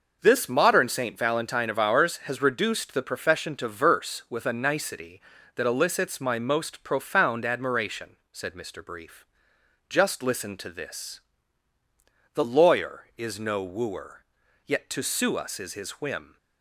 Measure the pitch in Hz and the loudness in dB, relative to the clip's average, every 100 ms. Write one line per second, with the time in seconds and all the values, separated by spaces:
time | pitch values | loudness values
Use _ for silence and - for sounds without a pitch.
0 | _ _ 202 262 - 127 202 208 123 - | _ _ 6 6 2 4 6 6 2 -2
1 | 117 98 117 117 117 123 117 110 107 123 | -6 -2 0 0 0 -2 0 2 4 4
2 | 170 - - 127 135 120 220 220 - 214 | 2 -2 -8 0 0 2 -2 -2 -4 -6
3 | - 127 - 156 170 139 120 104 151 107 | -4 -2 2 0 -2 -6 -8 2 4 4
4 | - - - 117 127 117 135 151 - - | -2 -12 -8 -4 -4 -2 -2 -2 -6 -10
5 | 85 90 - - - - 120 127 170 - | -14 -18 -20 -20 -14 -2 0 2 2 0
6 | 180 - 131 117 120 151 - - - 139 | -4 -4 -2 -2 0 -2 -2 -12 -4 -4
7 | - 196 160 117 120 123 131 120 104 - | 0 2 2 0 -4 -2 -2 -2 -2 -8
8 | 85 _ _ - 95 87 80 87 82 85 | -14 _ _ -12 -10 -10 -14 -14 -14 -14
9 | 80 - _ _ _ _ _ _ _ 156 | -16 -20 _ _ _ _ _ _ _ 2
10 | 196 - 127 123 104 95 98 85 76 - | 2 0 -2 -2 -6 -10 -12 -12 -12 -12
11 | - - _ _ _ _ _ _ _ _ | -12 -16 _ _ _ _ _ _ _ _
12 | _ _ _ - 123 127 175 123 76 69 | _ _ _ -4 2 8 8 6 0 -10
13 | - - 117 98 110 104 95 95 117 87 | -20 -8 -8 -6 -2 -2 -4 -4 -4 -4
14 | 71 - _ _ _ _ - 139 _ - | -12 -20 _ _ _ _ -4 -4 _ -6
15 | 131 - 247 104 71 - 92 101 95 - | -4 -2 -2 -2 -6 -10 -10 -10 -12 -8
16 | 143 90 76 _ _ _ | -8 -8 -10 _ _ _